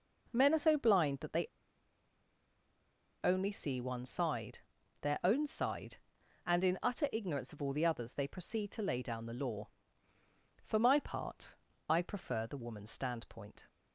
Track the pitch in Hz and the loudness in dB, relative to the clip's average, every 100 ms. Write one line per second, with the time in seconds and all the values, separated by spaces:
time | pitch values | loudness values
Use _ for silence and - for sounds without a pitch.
0 | _ _ _ 233 285 311 320 302 233 196 | _ _ _ 4 4 6 4 4 4 4
1 | 147 139 147 165 - _ _ _ _ _ | 4 0 -2 -2 -2 _ _ _ _ _
2 | _ _ _ _ _ _ _ _ _ _ | _ _ _ _ _ _ _ _ _ _
3 | _ _ 175 185 196 202 147 127 123 123 | _ _ 0 2 0 -2 -2 -2 -2 -2
4 | 123 - 165 123 107 - _ _ _ _ | -2 0 0 0 -6 -12 _ _ _ _
5 | 147 143 185 269 294 - 120 92 107 - | -2 2 2 2 0 0 -2 -2 -8 -12
6 | _ _ _ _ - 175 185 180 240 240 | _ _ _ _ 0 2 2 2 0 0
7 | - 226 202 143 123 143 139 139 165 160 | 0 0 -2 -2 -4 -4 -2 2 0 0
8 | 156 - 139 - - 220 202 - 196 127 | -4 -2 -4 -4 -4 -2 -4 -4 -2 -2
9 | 131 113 117 120 135 104 - _ _ _ | -2 -4 -4 -2 -2 -2 -8 _ _ _
10 | _ _ _ _ _ _ - 220 233 285 | _ _ _ _ _ _ -2 4 6 4
11 | - 117 95 - - - _ _ - 165 | 2 -4 -4 -6 -12 -12 _ _ 0 0
12 | 180 196 - 117 113 139 117 107 101 - | 0 -8 -2 -2 -2 -6 -6 -6 -6 -4
13 | 127 120 - - 101 - - _ _ | -2 -4 -8 -10 -10 -12 -14 _ _